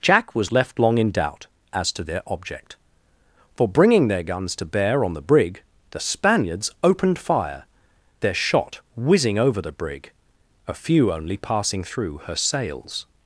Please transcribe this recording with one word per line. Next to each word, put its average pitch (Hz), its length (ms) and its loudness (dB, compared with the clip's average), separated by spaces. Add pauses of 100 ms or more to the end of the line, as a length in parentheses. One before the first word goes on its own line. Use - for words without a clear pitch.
Jack 208 320 2
was 107 180 -2
left 127 280 0
long 117 180 4
in 110 140 2
doubt 78 360 -4 (260)
as - 200 -4
to 90 100 -10
their 82 240 -6
object, - 500 -10 (760)
for 120 140 2
bringing 180 380 6
their 92 160 0
guns 90 320 -6
to 95 100 -8
bear 104 400 0
on 87 80 -2
the 76 80 -8
brig, 98 400 2 (300)
the - 80 -12
Spaniards 110 720 -2 (120)
opened 185 360 2
fire, 80 480 -4 (540)
their 95 140 0
shot - 460 -2 (140)
whizzing 123 420 2
over 110 240 2
the 78 120 -10
brig, 71 380 -10 (560)
a - 60 -8
few 143 400 2
only 82 240 -6
passing 101 460 -4
through 87 420 -6
her 82 100 -8
sails. 80 720 -6 (200)